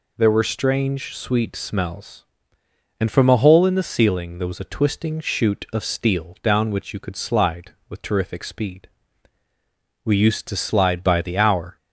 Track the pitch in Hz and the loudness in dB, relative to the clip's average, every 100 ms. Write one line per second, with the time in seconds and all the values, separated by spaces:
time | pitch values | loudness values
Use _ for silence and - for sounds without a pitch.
0 | _ - 110 110 110 - 135 135 135 135 | _ 2 2 4 0 0 0 0 -2 -4
1 | - - - 123 110 - - 101 87 87 | -8 -14 -2 -2 -2 -8 -6 -4 -4 -6
2 | - - _ _ _ _ _ _ _ _ | -16 -20 _ _ _ _ _ _ _ _
3 | 113 - 131 123 139 165 185 185 180 - | 0 4 4 6 8 6 6 0 -4 2
4 | 110 92 87 87 90 90 - - 143 - | 2 2 -6 -6 -6 -6 -10 -2 -2 -2
5 | 156 160 - - 110 101 - 110 - - | -8 -6 -6 0 0 0 -6 -6 -6 -2
6 | 113 90 82 - 110 104 110 101 - 101 | 0 0 -4 -4 0 0 0 -4 -6 -10
7 | - - - 113 90 85 - _ _ - | -10 -10 -2 0 0 -2 -16 _ _ -14
8 | - 101 92 - - - 104 92 - _ | -4 -4 -2 -8 -12 -8 -8 -8 -20 _
9 | _ _ _ _ _ _ _ _ _ _ | _ _ _ _ _ _ _ _ _ _
10 | 107 101 107 - - 101 - 107 92 90 | 0 4 4 2 -8 -8 -2 0 2 0
11 | 92 87 85 90 107 92 82 _ _ | 0 0 0 0 2 0 -4 _ _